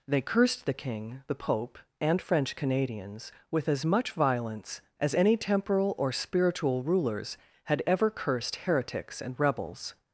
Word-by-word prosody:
They 140 Hz, 0 st, +2 dB
cursed 245 Hz, -, +3 dB
the 135 Hz, -, 0 dB
king, 125 Hz, -1 st, -8 dB
the 145 Hz, -, -2 dB
pope, 120 Hz, -2 st, -3 dB, 0.2 s
and 165 Hz, +4 st, +2 dB
French 150 Hz, -7 st, +1 dB
Canadians 120 Hz, -7 st, -3 dB, 0.2 s
with 160 Hz, -1 st, 0 dB
as 145 Hz, 0 st, +1 dB
much 200 Hz, +10 st, +2 dB
violence 120 Hz, -, -1 dB, 0.2 s
as 145 Hz, -1 st, +1 dB
any 210 Hz, +6 st, +6 dB
temporal 200 Hz, -1 st, +1 dB
or 135 Hz, -2 st, 0 dB
spiritual 170 Hz, -7 st, +1 dB
rulers 140 Hz, -, 0 dB, 0.3 s
had 150 Hz, -, +1 dB
ever 200 Hz, +5 st, +4 dB
cursed 130 Hz, -, -2 dB
heretics 150 Hz, -9 st, -2 dB
and 125 Hz, +2 st, -8 dB
rebels. 145 Hz, -3 st, -1 dB
145 Hz, 150 wpm, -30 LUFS, 125-180 Hz, 0.3 s, any